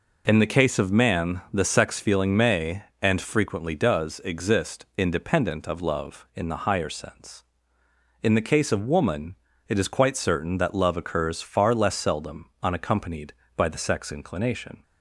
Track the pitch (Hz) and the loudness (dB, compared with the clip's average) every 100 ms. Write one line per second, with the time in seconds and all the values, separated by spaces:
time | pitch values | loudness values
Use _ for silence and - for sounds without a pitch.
0 | _ _ - 107 107 143 131 - 95 104 | _ _ 4 4 6 4 4 2 2 4
1 | 123 87 85 90 - 98 92 - 92 - | 4 2 0 -4 -4 -2 2 4 2 0
2 | - 98 95 101 120 90 80 98 - _ | 0 2 2 4 4 2 -2 -6 -12 _
3 | 98 95 - 113 98 90 82 78 117 90 | 0 0 0 -2 -2 -4 -6 0 2 2
4 | 80 - 95 80 90 107 78 - - - | -2 -6 -8 -6 0 0 0 -12 -10 -2
5 | 92 85 - 165 104 76 - 82 85 73 | 0 -2 0 0 0 -4 -6 -4 -2 -4
6 | 71 - - - 82 78 - 98 76 - | -6 -16 -18 -8 -6 -4 -2 0 -2 -8
7 | - - - - _ _ _ _ _ _ | -14 -18 -20 -20 _ _ _ _ _ _
8 | _ _ 117 110 110 151 143 104 113 180 | _ _ 2 2 4 2 2 -2 2 2
9 | 123 73 82 - _ _ _ 101 92 - | 2 -2 -8 -14 _ _ _ -2 0 2
10 | 131 135 - 80 82 92 90 98 90 85 | 2 2 0 0 0 -2 -2 2 0 0
11 | - 85 80 80 - - 104 117 101 - | -4 -2 -2 -4 -4 0 2 2 0 0
12 | 98 78 76 80 - _ 92 90 - 104 | -2 -2 -6 -14 -18 _ -4 -4 0 -2
13 | 92 80 73 _ _ - 85 - - 85 | -2 -10 -12 _ _ -2 -2 -2 -4 -4
14 | - 73 - 87 123 110 - - _ _ | -4 -12 -10 -4 -4 -4 -10 -18 _ _